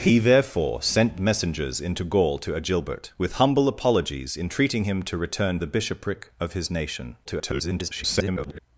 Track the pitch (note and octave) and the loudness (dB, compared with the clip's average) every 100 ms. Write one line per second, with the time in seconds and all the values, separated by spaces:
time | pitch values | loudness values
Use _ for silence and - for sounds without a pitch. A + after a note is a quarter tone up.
0 | - A#2 A2+ C3 - F2 C#2+ A#1 - A2 | 6 6 8 6 4 -2 -2 -2 0 4
1 | A#2 - G2 G#2 F2 D#2 C#2 B1+ D#2+ E2+ | 2 2 0 2 0 -2 -4 -4 -4 -4
2 | F2 G2 E2 C#2+ - D#2 D2+ F2+ C#2+ - | 2 4 4 2 -4 -4 0 -2 -2 -10
3 | - - F2+ - C3+ C#3 C#3 B2 B2+ G#2+ | -12 -4 -4 2 4 6 2 2 2 2
4 | D#2 C#2 C2 - F2 - C#3 A#2 G2+ F#2+ | 0 -6 -8 -6 -4 0 0 0 0 -2
5 | F2+ E2+ E2+ - G2 F2 D#2+ A2+ - F#2 | -2 -4 -4 -2 -2 -2 -2 -2 -4 -6
6 | - G2 - _ E2+ F#2+ D#2+ E2+ D2+ - | -6 -8 -12 _ -6 -4 -4 -4 -4 -8
7 | B1 - - E2 - - E2 F#2 F2+ - | -12 -14 -8 -6 -4 -4 -2 -4 -4 -6
8 | - - G2 F#3 - - _ | -2 0 0 -4 -6 -12 _